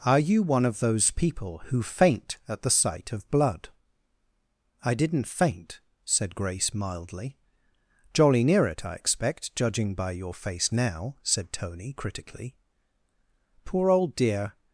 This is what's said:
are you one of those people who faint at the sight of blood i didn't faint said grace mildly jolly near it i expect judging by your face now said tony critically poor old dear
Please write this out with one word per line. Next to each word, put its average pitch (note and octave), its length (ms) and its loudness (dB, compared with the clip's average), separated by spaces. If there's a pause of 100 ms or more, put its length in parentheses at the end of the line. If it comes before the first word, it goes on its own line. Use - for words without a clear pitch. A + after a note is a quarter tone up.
are C3 160 4
you G3 220 4
one C3+ 240 2
of A#2 140 0
those A2+ 320 2
people G2 540 -2
who B2 180 -2
faint - 540 2 (100)
at G#2+ 160 -8
the B2+ 80 0
sight - 400 0
of G#2+ 180 -8
blood C#3 400 0 (1120)
i B2 140 0
didn't D3+ 320 0
faint F2+ 540 -2 (240)
said - 320 -2
grace F#2+ 400 -4
mildly F#2 640 -8 (760)
jolly C#3 300 6
near D#3+ 240 4
it D#2+ 180 -6
i F2 80 -6
expect - 600 -4
judging G#2+ 400 -2
by F#2 160 -4
your F2+ 240 -8
face - 360 -4
now A2+ 520 -2
said - 280 -2
tony F#2 440 -10
critically - 640 -10 (1080)
poor F#3 240 2
old F#3 280 4
dear G#2 380 0 (200)